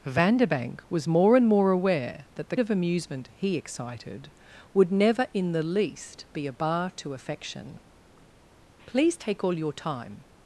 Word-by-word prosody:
Vanderbank 165 - +2
was 165 -2 -3
more 180 +8 +6
and 250 -2 +7
more 200 -3 +5
aware 180 -7 -1
that 150 - -10
the - - -4
of 245 -3 0
amusement 175 - -2
he 195 -3 -2
excited 120 -4 -11 0.4
would 195 -1 +5
never 225 +6 +3
in 185 -4 -1
the 165 -1 -1
least 190 +6 -4
be 150 -2 -6
a 135 - -8
bar 165 +7 -2
to 145 -5 -10
affection. 135 +4 -11 1.0
"Please 320 +7 +2
take 205 -3 -6
all 180 -2 0
your 155 -2 -4
time." 135 -7 -9
175 Hz, 155 wpm, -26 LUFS, 150-200 Hz, 1.0 s, and